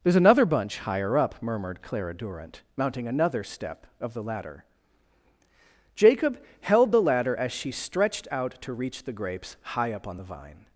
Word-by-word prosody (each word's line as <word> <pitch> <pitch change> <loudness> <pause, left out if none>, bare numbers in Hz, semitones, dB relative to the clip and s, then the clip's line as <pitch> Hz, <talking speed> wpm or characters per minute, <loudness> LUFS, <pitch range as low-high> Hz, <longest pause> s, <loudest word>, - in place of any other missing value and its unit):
"There's 180 0 +4
another 215 +8 +9
bunch 105 - -1
higher 95 +1 -1
up," - - 0
murmured 100 -6 -6
Clara 85 -4 -6
Durrant, 85 -5 -12
mounting 130 -3 -3
another 145 -1 0
step - - -11
of 120 -2 -7
the 115 -2 -7
ladder. 100 -10 -9 1.3
Jacob 250 +5 +5 0.2
held 230 +6 +5
the 230 -2 +7
ladder 125 0 +2
as 125 -1 -3
she 130 +1 -5
stretched 205 +8 -1
out 130 0 -4
to 130 - -9
reach 130 +1 -7
the 130 - -7
grapes 95 -4 -8
high 120 -1 -3
up 105 - -10
on 90 - -10
the 95 - -13
vine. 75 -5 -16
120 Hz, 175 wpm, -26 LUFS, 100-155 Hz, 1.3 s, another